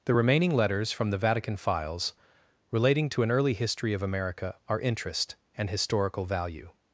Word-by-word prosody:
The 125 - +3
remaining 135 +8 +5
letters 110 -1 +2
from 110 -4 -1
the 100 - 0
Vatican 110 0 0
files 80 0 -2 0.6
relating 140 +6 +4
to 125 - +1
an 115 - +1
early 135 +1 +3
history 115 -1 -1
of 100 -1 -3
America, 95 -1 -4
are 110 0 0
interest, 120 -4 -2 0.2
and 105 -2 -2
historical 100 -1 0
value. 85 -4 -5
110 Hz, 165 wpm, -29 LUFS, 95-120 Hz, 0.6 s, remaining